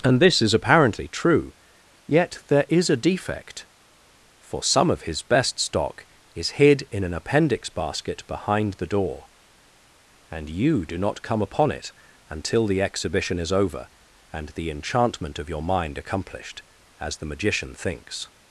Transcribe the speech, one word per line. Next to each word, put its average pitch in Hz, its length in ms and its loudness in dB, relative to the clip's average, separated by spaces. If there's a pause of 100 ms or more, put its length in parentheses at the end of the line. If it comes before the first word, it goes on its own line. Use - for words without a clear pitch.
And 127 160 6
this 175 220 6
is 110 120 4
apparently 117 540 4
true, 98 460 0 (540)
yet 160 400 0
there 143 220 4
is 170 200 2
a 151 80 4
defect, - 680 -4 (720)
for - 240 -8
some 156 260 4
of 85 140 -2
his 82 180 -6
best - 380 0
stock - 460 -4 (280)
is - 240 -6
hid 143 340 6
in 98 120 -4
an 87 100 -2
appendix 139 560 0
basket 82 580 -6
behind 104 480 0
the 87 120 -6
door, 80 400 -4 (1040)
and 78 180 -10
you 101 360 0
do 82 120 -8
not 98 240 -2
come 110 200 -2
upon 135 300 0
it 67 200 -10 (400)
until 110 340 0
the 95 160 0
exhibition 92 560 -2
is 85 140 -4
over 92 360 0 (460)
and 76 220 -10
the 82 160 -6
enchantment 78 640 -2
of 82 120 -10
your 78 120 -6
mind 82 380 -2
accomplished - 640 -10 (360)
as 78 180 -8
the - 80 -12
magician 76 500 -4
thinks. - 560 -8 (200)